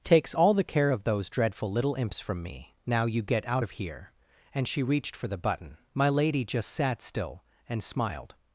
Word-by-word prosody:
Takes 160 Hz, -6 st, +6 dB
all 175 Hz, +6 st, +6 dB
the 195 Hz, -2 st, +3 dB
care 145 Hz, -4 st, +3 dB
of 110 Hz, -6 st, -2 dB
those 100 Hz, -4 st, 0 dB
dreadful 110 Hz, -3 st, -1 dB
little 130 Hz, +4 st, +1 dB
imps 110 Hz, -7 st, -2 dB
from 90 Hz, -5 st, -5 dB
me. 85 Hz, -7 st, -12 dB
Now 115 Hz, -1 st, +2 dB
you 115 Hz, 0 st, 0 dB
get 110 Hz, +2 st, -1 dB
out 125 Hz, 0 st, +1 dB
of 110 Hz, -, -4 dB
here.' -, -, -9 dB, 0.4 s
And 135 Hz, -3 st, 0 dB
she 140 Hz, -, +2 dB
reached 140 Hz, -2 st, 0 dB
for -, -, -6 dB
the 100 Hz, -, -5 dB
button. 80 Hz, -2 st, -4 dB, 0.2 s
My 140 Hz, +1 st, +4 dB
lady 145 Hz, -1 st, +2 dB
just 115 Hz, 0 st, 0 dB
sat 135 Hz, -7 st, +1 dB
still -, -, -4 dB, 0.2 s
and 115 Hz, -2 st, -4 dB
smiled. -, -, -2 dB
120 Hz, 210 wpm, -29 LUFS, 105-140 Hz, 0.4 s, Takes